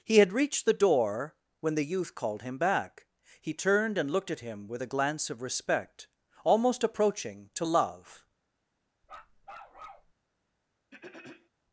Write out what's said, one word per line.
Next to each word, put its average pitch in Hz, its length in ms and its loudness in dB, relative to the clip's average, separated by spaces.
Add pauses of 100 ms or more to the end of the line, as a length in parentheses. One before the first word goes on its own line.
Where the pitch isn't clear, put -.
He 220 140 6
had 196 160 8
reached 277 320 -2
the 214 160 4
door, 131 540 2 (240)
when 156 160 -2
the 151 80 0
youth 175 320 -4
called 107 260 -4
him 127 160 -8
back. 151 480 -2 (360)
He 156 120 -6
turned 202 440 2
and 147 120 0
looked 185 220 -2
at 151 80 -4
him 107 280 -10
with 120 160 -6
a 127 120 -6
glance 139 360 -2
of 120 120 -8
respect, - 640 -4 (380)
almost 226 400 2
approaching 123 720 -2
to 170 100 -4
love. 120 600 -2 (3500)